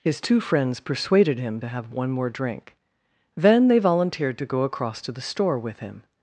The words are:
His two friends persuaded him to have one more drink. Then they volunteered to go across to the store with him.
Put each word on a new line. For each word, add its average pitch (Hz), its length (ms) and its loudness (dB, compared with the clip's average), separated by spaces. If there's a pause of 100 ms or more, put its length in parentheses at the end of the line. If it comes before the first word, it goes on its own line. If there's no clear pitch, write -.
His 156 160 0
two 240 220 2
friends 131 380 0
persuaded 156 580 2
him 113 240 -6
to 113 80 -8
have 117 240 -8
one 131 220 -4
more 127 180 -2
drink. 123 460 -8 (600)
Then 220 300 6
they 240 140 6
volunteered 170 580 0
to 139 80 -6
go 131 160 0
across 123 400 -4
to 127 100 -10
the 120 80 -12
store 170 380 -2
with 113 220 -8
him. 101 240 -12 (180)